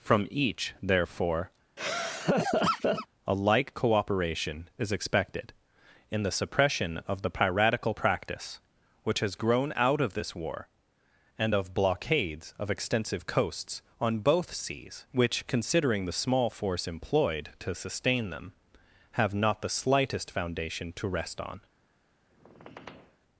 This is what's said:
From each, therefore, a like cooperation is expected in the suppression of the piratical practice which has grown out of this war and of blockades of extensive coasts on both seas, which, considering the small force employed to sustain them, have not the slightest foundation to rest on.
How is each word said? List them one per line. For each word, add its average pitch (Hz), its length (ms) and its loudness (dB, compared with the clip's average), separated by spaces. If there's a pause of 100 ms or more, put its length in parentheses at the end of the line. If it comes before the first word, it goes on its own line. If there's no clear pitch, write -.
From 104 300 4
each, 131 500 -2
therefore, 87 680 2 (1700)
a - 60 2
like 104 400 4
cooperation 90 1040 0
is 107 160 -2
expected - 640 -2 (560)
in 107 120 0
the 95 80 2
suppression 95 680 0 (100)
of 98 140 -4
the 98 80 0
piratical 104 640 2
practice - 680 -2 (460)
which 110 160 0
has 101 160 -2
grown 123 400 2
out 139 240 2
of 117 120 0
this - 220 -6
war 80 320 -6 (720)
and 110 160 2
of 92 220 0
blockades 92 840 0
of 104 140 -4
extensive - 560 -2
coasts - 560 -2 (180)
on 113 180 0
both 151 360 2
seas, - 560 -12
which, 123 360 2
considering 117 600 0
the 87 60 -4
small 127 360 0
force 92 380 -4
employed 85 720 -2
to 90 160 -6
sustain 117 560 -2
them, 78 220 -10 (600)
have 104 220 2
not 104 260 2
the 92 80 -4
slightest 131 640 0
foundation 85 640 -6
to - 140 -6
rest 87 320 -4
on. - 220 -10 (1800)